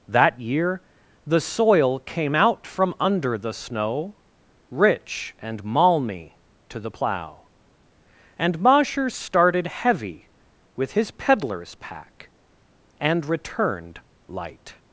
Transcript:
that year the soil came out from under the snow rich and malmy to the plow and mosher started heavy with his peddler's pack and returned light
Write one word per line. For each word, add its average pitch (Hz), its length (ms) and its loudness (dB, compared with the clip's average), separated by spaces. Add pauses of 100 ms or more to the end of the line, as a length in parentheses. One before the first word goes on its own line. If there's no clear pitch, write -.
that 120 320 4
year 160 440 -2 (420)
the 156 160 2
soil 160 580 4
came 151 360 -4
out 196 300 2
from 185 340 -2
under 151 380 0
the 107 160 -6
snow 123 640 -6 (520)
rich - 680 0
and 110 240 -8
malmy 117 760 0 (300)
to 120 100 -10
the 107 120 -8
plow 98 580 -6 (920)
and 165 220 -2
mosher 269 500 2
started 175 580 2
heavy 117 640 -2 (480)
with 131 160 -4
his 214 180 0
peddler's 104 640 -2
pack - 560 -18 (680)
and 160 260 0
returned 139 760 -4 (260)
light - 480 -12 (180)